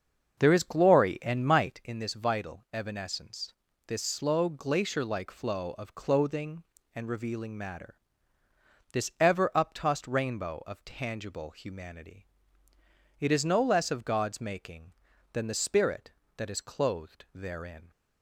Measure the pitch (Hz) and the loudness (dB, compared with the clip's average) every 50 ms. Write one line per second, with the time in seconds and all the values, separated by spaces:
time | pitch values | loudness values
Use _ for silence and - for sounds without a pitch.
0 | _ _ _ _ _ _ _ _ 139 147 170 180 165 _ - 156 175 190 185 143 | _ _ _ _ _ _ _ _ 6 6 6 6 2 _ 2 6 8 10 10 10
1 | 107 92 - - - 113 123 127 123 139 160 156 104 90 _ - _ - 117 113 | 8 6 0 -2 -2 -2 -2 0 4 4 4 4 4 2 _ -12 _ -10 -8 -6
2 | 110 104 - 110 107 117 113 107 98 - - 95 _ _ - 113 104 107 104 101 | -6 -6 -6 -2 0 0 0 0 -4 -8 -12 -14 _ _ -8 -6 -6 -6 -6 -6
3 | 95 87 - - - - - - - - _ _ _ _ _ _ _ - 113 107 | -6 -6 -8 -8 -10 -14 -12 -12 -12 -12 _ _ _ _ _ _ _ -6 -6 -4
4 | - - - - 143 147 151 165 175 175 156 135 - 135 143 175 202 - - 156 | -4 -4 -4 -2 0 0 2 2 2 0 -2 -6 -4 0 0 0 0 0 -2 -2
5 | 127 110 107 95 92 - - - - 117 101 95 90 87 - - 107 - _ - | -2 -2 -4 -4 -4 -8 -12 -6 -4 -4 -2 -2 -4 -6 -8 -10 -12 -14 _ -10
6 | - - 139 139 147 143 151 147 151 151 156 165 - _ _ _ _ _ _ 120 | 0 2 4 4 4 2 -2 -6 -8 -8 -12 -14 -16 _ _ _ _ _ _ -10
7 | 117 113 120 107 117 117 117 113 113 113 110 104 101 95 90 85 87 - - _ | -6 -6 -6 -6 -4 -6 -6 -6 -8 -10 -8 -8 -8 -8 -10 -10 -14 -18 -20 _
8 | _ _ _ _ _ _ _ _ _ _ _ _ _ _ _ _ _ _ - 123 | _ _ _ _ _ _ _ _ _ _ _ _ _ _ _ _ _ _ -4 -4
9 | - - _ _ 160 175 185 180 190 - - 160 160 - _ - - 151 147 - | -4 -4 _ _ 4 4 6 4 0 2 2 0 0 0 _ -2 0 0 0 0
10 | - 127 127 131 135 131 120 104 92 85 80 - - - 101 _ _ - - - | -4 -2 0 0 0 0 -4 -6 -6 -6 -8 -8 -10 -12 -14 _ _ -18 -10 -8
11 | 131 117 110 110 104 101 82 85 78 78 - - - 104 95 95 90 87 85 82 | -6 -6 -6 -8 -10 -10 -10 -10 -10 -10 -12 -14 -14 -12 -12 -10 -12 -12 -14 -16
12 | 82 85 87 98 _ _ _ _ _ _ _ _ _ _ _ _ _ _ _ _ | -18 -18 -20 -20 _ _ _ _ _ _ _ _ _ _ _ _ _ _ _ _
13 | _ _ _ _ 151 143 151 147 143 160 180 220 262 262 208 175 156 - 147 120 | _ _ _ _ 2 2 2 2 4 2 4 4 4 4 4 2 2 0 -4 -4
14 | 113 - 113 107 107 107 104 - 117 104 98 92 _ - 85 80 80 87 _ _ | -2 0 0 0 0 -2 -4 -8 -8 -8 -8 -8 _ -16 -16 -16 -18 -20 _ _
15 | _ _ _ _ _ _ - 117 113 110 117 - - - - 202 202 127 85 - | _ _ _ _ _ _ -6 -6 -4 -2 -2 -2 -4 2 2 4 4 4 0 -4
16 | _ - _ _ _ _ _ - 113 104 101 - _ - - - 143 127 98 82 | _ -20 _ _ _ _ _ -10 -10 -8 -8 -10 _ -12 -2 0 0 0 0 -2
17 | 78 - - _ - _ _ 95 95 90 87 85 85 87 85 80 85 85 _ _ | -8 -16 -20 _ -20 _ _ -10 -8 -8 -8 -8 -10 -12 -14 -16 -20 -20 _ _
18 | _ _ _ _ | _ _ _ _